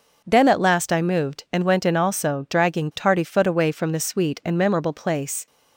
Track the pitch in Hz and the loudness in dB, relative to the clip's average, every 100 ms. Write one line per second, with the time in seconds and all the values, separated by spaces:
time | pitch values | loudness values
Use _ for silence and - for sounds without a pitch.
0 | _ _ - 220 269 - 185 175 - 170 | _ _ 2 4 6 4 2 0 0 -2
1 | 175 180 139 143 _ 180 180 185 180 165 | 0 0 -2 -8 _ -2 0 2 2 0
2 | 180 196 156 139 139 170 175 170 151 - | 0 -2 -4 -4 -2 0 0 0 -6 -2
3 | 196 185 165 196 190 165 160 - 160 160 | 0 0 0 0 0 2 0 -2 -4 -4
4 | - - 160 - - 170 196 175 160 151 | -4 -2 -2 -2 -4 0 0 0 -2 -6
5 | 190 151 143 - - _ _ | -4 -4 -6 -10 -12 _ _